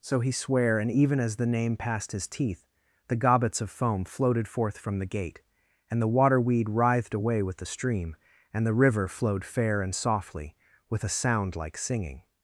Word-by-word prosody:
So 135 - -1
he 130 +2 0
sware, 120 -3 +2
and 115 +3 -1
even 140 +2 +4
as 115 -3 -1
the 120 - -1
Name 115 -1 0
passed 110 0 -4
his 95 -7 -4
teeth, - - -4 0.4
the 125 - -1
gobbets 125 -1 +4
of 110 - -4
foam 110 -4 -1
floated 120 +2 0
forth 110 -3 -3
from 100 -3 -5
the 95 - -3
gate, 95 -4 -7 0.5
and 115 +1 0
the 110 - +2
water 130 +2 +5
weed 120 -2 +2
writhed 120 +1 +2
away 110 0 0
with 95 -1 -5
the 90 - -10
stream, 90 -11 -4 0.4
and 110 +1 0
the 110 - +2
river 110 -7 +4
flowed 100 -5 -2
fair 110 -5 0
and 95 0 -4
softly, 95 -9 -3 0.3
with 110 -1 -3
a 105 - -2
sound 105 -5 0
like 80 -1 -8
singing. 95 - -5
115 Hz, 200 wpm, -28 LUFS, 100-120 Hz, 0.5 s, water